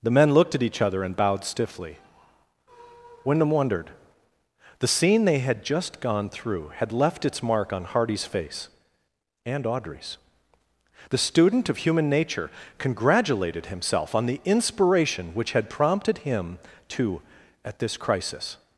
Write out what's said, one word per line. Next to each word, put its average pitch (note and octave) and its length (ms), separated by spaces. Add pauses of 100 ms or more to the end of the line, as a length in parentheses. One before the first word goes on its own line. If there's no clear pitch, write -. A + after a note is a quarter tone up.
The A#2 80
men C#3+ 220
looked E3+ 220
at C3 80
each - 180
other F#2+ 220
and F#2 120
bowed G2 300
stiffly. F2+ 520 (1300)
Wyndham D3+ 280
wondered. B2 400 (880)
The B2 80
scene G#3 380
they D#3 140
had B2+ 240
just - 360
gone G#2 300
through F2 480
had A2 140
left C#3 340
its - 180
mark A2 280
on F#2 120
Hardy's A2+ 420
face - 420 (760)
and B2+ 220
Audrey's. A2+ 500 (920)
The C3+ 80
student F#3+ 500
of - 100
human D#3+ 320
nature C#3+ 400 (280)
congratulated A#2 880
himself F2 500
on A2+ 100
the B2 200
inspiration F3+ 880
which A2 180
had G#2+ 180
prompted G3 500
him F2+ 400 (300)
to F#2+ 320 (440)
at - 140
this - 180
crisis. - 580 (220)